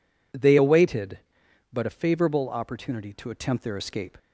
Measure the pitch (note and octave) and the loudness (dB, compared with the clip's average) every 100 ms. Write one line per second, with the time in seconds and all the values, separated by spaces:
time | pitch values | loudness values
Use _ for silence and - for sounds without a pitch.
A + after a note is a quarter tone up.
0 | _ _ _ B2+ C#3 C#3+ C#3 D#3+ F3 A2+ | _ _ _ 2 6 6 6 4 4 -2
1 | G2 F#2+ _ _ _ _ _ A#2 A2 - | -8 -14 _ _ _ _ _ -6 -6 -4
2 | E3+ E3 E3+ D3 B2+ A#2+ A2+ A#2+ - A#2 | -2 0 0 0 -4 -6 -8 -8 -6 -8
3 | G2+ G2+ B2 A2 - B2 A#2+ G2 - A2 | -8 -12 -14 -8 -4 -2 -4 -8 -6 -8
4 | F#2 - _ | -10 -14 _